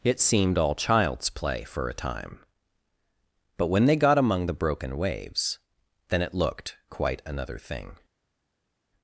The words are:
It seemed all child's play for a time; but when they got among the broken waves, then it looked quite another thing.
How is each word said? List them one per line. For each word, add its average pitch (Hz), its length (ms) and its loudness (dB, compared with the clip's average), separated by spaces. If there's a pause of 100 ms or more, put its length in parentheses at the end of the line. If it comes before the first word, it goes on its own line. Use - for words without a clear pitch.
It 127 160 2
seemed 92 380 4
all 76 160 2
child's 92 560 0
play 64 340 -4
for 64 240 -6
a 60 60 -6
time; 50 460 -8 (1160)
but 85 100 2
when 98 180 4
they 147 100 6
got 147 220 4
among 98 300 2
the 80 120 -4
broken 71 380 -2
waves, 73 640 -4 (500)
then 90 140 0
it - 100 -6
looked - 440 -2 (120)
quite 65 360 -4
another 67 340 -8
thing. 52 400 -10 (1040)